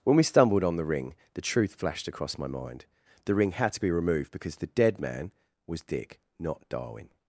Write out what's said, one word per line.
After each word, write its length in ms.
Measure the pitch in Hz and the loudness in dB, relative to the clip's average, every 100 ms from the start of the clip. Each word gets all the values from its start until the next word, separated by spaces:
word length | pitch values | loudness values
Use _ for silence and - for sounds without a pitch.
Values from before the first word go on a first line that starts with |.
When 120 | - | 4
we 80 | 156 | 4
stumbled 400 | 156 151 123 101 | 6 6 6 6
on 140 | 90 85 | 2 0
the 80 | |
ring, 300 | 78 76 64 - _ | -2 -2 -4 -14 _
the 60 | - | -10
truth 340 | - 123 101 | -2 0 0
flashed 320 | - 87 73 - | -2 -6 -4 -10
across 300 | - 69 - | -8 -8 -6
my 100 | 69 | -6
mind. 380 | 67 62 62 - _ _ _ | -6 -8 -12 -18 _ _ _
The 100 | - | -2
ring 160 | 101 101 | 2 2
had 220 | 90 113 | 2 -2
to 80 | - | 0
be 100 | 98 | 0
removed 400 | 85 87 80 69 | 2 2 0 -2
because 240 | - 87 - | -8 -10 -8
the 100 | 80 | -4
dead 300 | - 113 98 | 4 2 2
man 340 | 65 64 85 _ _ _ - | -8 -8 -10 _ _ _ -10
was 140 | 82 | -10
Dick, 380 | - 71 - - _ - | -6 -8 -8 -20 _ -8
not 260 | 80 73 _ | -8 -8 _
Darwin. 400 | 62 60 55 - _ | -8 -8 -14 -18 _